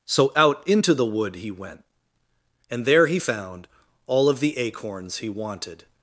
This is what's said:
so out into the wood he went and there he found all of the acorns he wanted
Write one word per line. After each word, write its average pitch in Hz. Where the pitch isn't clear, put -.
so 139
out 151
into 196
the 123
wood 107
he 98
went 90
and 120
there 151
he 170
found 95
all 135
of 135
the 147
acorns 104
he 113
wanted 101